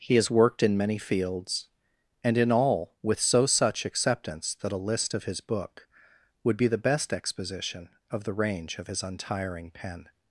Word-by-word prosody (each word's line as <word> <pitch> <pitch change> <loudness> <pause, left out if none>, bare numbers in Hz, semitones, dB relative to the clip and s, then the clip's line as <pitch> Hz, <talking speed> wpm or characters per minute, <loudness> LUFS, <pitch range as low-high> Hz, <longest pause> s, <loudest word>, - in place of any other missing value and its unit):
He 125 - +3
has 115 -1 +5
worked 115 +1 +5
in 105 -2 +5
many 105 +2 0
fields, 95 -3 -3 0.6
and 120 -1 +3
in 120 0 +4
all 130 +4 +2
with 110 0 0
so 125 +1 +6
such 135 - +4
acceptance 80 0 -1
that 100 - -6
a 100 - -2
list 110 +4 -1
of - - -4
his - - -5
book - - -7 0.6
would 115 -3 +2
be 125 - +3
the 115 -2 +2
best 140 +6 +1
exposition 90 -2 -5 0.2
of 115 -3 -6
the 110 - -5
range 95 -6 -3
of - - -11
his - - -3
untiring 95 -2 -7
pen. 85 0 -13
105 Hz, 180 wpm, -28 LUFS, 95-115 Hz, 0.6 s, so